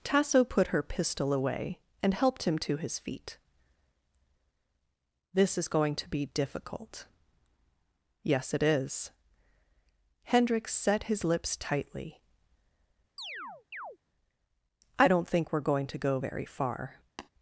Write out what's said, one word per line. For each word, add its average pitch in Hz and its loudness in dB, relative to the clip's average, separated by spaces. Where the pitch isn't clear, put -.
Tasso 277 4
put 208 2
her 151 0
pistol - -2
away 135 -2
and 196 4
helped 262 2
him 160 2
to 143 -2
his 160 -6
feet. - -10
"This 190 4
is 170 -2
going 151 2
to - -8
be 143 -2
difficult." - -6
"Yes 135 0
it 147 0
is." 143 0
Hendricks 233 2
set 208 0
his 214 -2
lips 170 -2
tightly. - -6
"I - 6
don't 180 4
think 165 2
we're 156 2
going 139 0
to 139 -10
go 135 0
very - -4
far." - -6